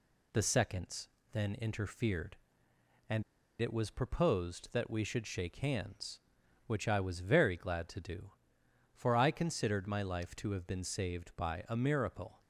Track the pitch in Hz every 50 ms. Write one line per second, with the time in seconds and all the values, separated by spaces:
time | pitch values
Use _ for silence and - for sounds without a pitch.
0 | _ _ _ _ _ _ - 110 98 - - 127 107 - - 92 82 - - -
1 | - _ _ _ _ _ - 110 104 101 101 - 110 110 104 - 104 92 - -
2 | 120 113 95 82 82 92 - - _ _ _ _ _ _ _ _ _ _ _ _
3 | _ - 107 113 107 _ _ _ _ _ _ - 113 - 113 113 110 - - -
4 | 131 - - - 170 170 113 92 87 87 85 - - - - 120 113 - 113 110
5 | 104 - - 123 107 - - - 90 85 - - - 139 135 104 - 95 98 -
6 | - - - - _ _ _ _ _ _ _ _ _ - 113 101 - 113 104 101
7 | 95 92 87 87 90 95 127 175 156 104 90 85 - 92 87 85 80 - - 98
8 | 85 - 85 95 101 98 - _ _ _ _ _ _ _ _ _ _ _ _ -
9 | - 123 120 120 127 151 156 - 170 170 - - - 110 104 101 92 104 104 101
10 | 101 95 90 87 87 - - - - 107 101 95 90 - 98 92 90 - - -
11 | 95 90 87 85 85 - - - 87 82 80 87 - - 117 117 123 143 151 143
12 | 117 92 - - 92 - - - _